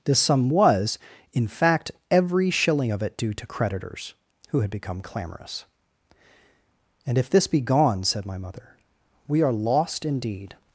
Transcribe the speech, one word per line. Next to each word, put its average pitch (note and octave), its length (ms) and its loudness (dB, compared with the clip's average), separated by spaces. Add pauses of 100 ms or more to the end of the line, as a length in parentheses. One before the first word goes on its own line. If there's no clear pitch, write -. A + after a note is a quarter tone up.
This C#3 140 4
sum C3 300 4
was, C#3 480 4 (360)
in A#2+ 140 0
fact, E3 440 0 (180)
every F#3 400 2
shilling D3 420 0
of G#2 120 -2
it - 140 -4
due A2 160 -2
to - 140 -10
creditors, - 640 -6 (360)
who C#3 120 0
had G2+ 80 -2
become F#2+ 320 -6
clamorous; - 640 -12 (1400)
and B2 100 0
"if B2+ 140 0
this - 160 4
be D#3 140 2
gone," B2+ 440 2
said - 220 -4
my F#2+ 120 -8
mother, - 380 -14 (520)
"we D3+ 140 2
are C3+ 100 4
lost A#2 520 0
indeed! A#2+ 520 -6 (180)